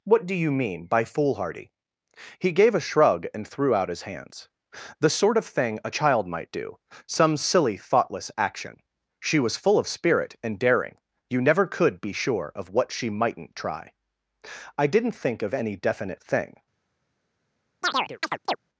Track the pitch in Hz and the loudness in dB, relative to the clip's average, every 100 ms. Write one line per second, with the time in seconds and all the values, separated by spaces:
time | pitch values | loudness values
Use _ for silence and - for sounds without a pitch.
0 | - 220 180 190 160 135 120 85 85 113 | 4 4 4 0 0 0 -2 -4 0 2
1 | 117 - 143 107 87 55 - _ _ _ | 2 0 0 0 -4 -6 -16 _ _ _
2 | _ - - - 185 165 220 202 - 151 | _ -20 -20 -4 -2 4 4 4 0 4
3 | 143 87 - 107 104 - 139 104 90 87 | 6 4 -4 -8 -10 -2 2 2 0 -6
4 | - 78 - - - _ _ - - - | -8 -12 -14 -20 -20 _ _ -20 -20 0
5 | 156 - 202 226 - - 120 107 127 - | 2 4 4 2 0 -2 -2 -2 -6 0
6 | 151 123 90 82 - - 50 - _ - | 2 2 0 -8 -8 -8 -8 -12 _ -20
7 | - - 160 151 - 190 135 95 - 131 | -8 2 2 2 2 2 2 -2 2 2
8 | - 95 - - 101 - 57 - _ _ | 2 -6 -8 -2 -2 -2 -14 -18 _ _
9 | _ _ - 156 117 - 190 202 104 - | _ _ 0 2 2 0 2 2 0 -2
10 | 175 120 - - 113 98 123 117 69 _ | 2 2 0 -8 -8 -2 2 2 0 _
11 | _ _ _ 123 127 160 185 - 165 90 | _ _ _ 0 2 2 0 2 0 0
12 | 104 90 - 107 76 - 95 101 - - | -8 -4 -2 -2 -4 -10 -2 -2 -2 -4
13 | 120 104 117 82 80 - 95 80 - _ | -6 -2 -2 -4 -14 -8 -8 -8 -12 _
14 | _ _ _ _ - - - - 147 190 | _ _ _ _ -20 -18 -12 -2 2 2
15 | 240 - 135 113 104 131 113 98 117 107 | 0 -2 -4 -2 -4 -2 -4 -2 -2 -2
16 | 98 - - 127 58 - _ _ _ _ | -6 -10 -4 -4 -4 -14 _ _ _ _
17 | _ _ _ _ _ _ _ _ 359 262 | _ _ _ _ _ _ _ _ -4 -4
18 | - 131 - 123 - - _ | -6 -8 -6 -6 -4 -6 _